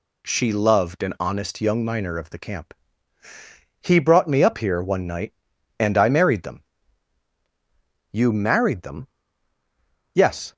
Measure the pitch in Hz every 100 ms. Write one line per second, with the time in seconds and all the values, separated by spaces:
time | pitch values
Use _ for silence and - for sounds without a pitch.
0 | _ _ - - 120 104 110 107 90 87
1 | 92 - 90 98 95 - 107 113 113 113
2 | 92 85 82 - - 92 - - _ _
3 | _ _ - - - - _ _ - 175
4 | 143 165 170 135 190 - 104 87 92 95
5 | 90 85 104 _ _ _ _ _ 107 101
6 | 110 143 180 104 73 58 _ _ _ _
7 | _ _ _ _ _ _ _ _ _ _
8 | _ 107 123 107 104 180 240 95 71 73
9 | 135 _ _ _ _ _ _ _ _ _
10 | _ - 170 - -